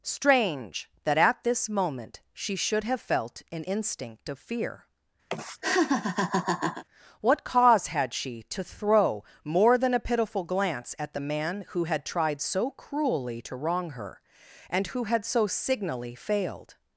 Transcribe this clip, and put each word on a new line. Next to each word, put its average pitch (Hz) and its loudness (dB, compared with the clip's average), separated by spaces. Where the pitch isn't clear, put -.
Strange 180 0
that 147 2
at 190 4
this 240 0
moment 160 -4
she - -6
should - -2
have 233 -2
felt 123 -4
an 160 -6
instinct 175 -6
of 143 -8
fear. 170 -6
What 262 4
cause 247 6
had 139 0
she 117 -6
to - -8
throw 202 2
more 208 6
than 254 2
a 240 2
pitiful 226 -2
glance 175 -2
at 151 -6
the 143 -2
man 151 -4
who 175 -2
had 156 -2
tried 156 0
so 226 -2
cruelly 143 -2
to - -8
wrong 165 -4
her, 113 -8
and 190 -2
who 247 -4
had 214 0
so 220 2
signally 147 -4
failed? 143 -4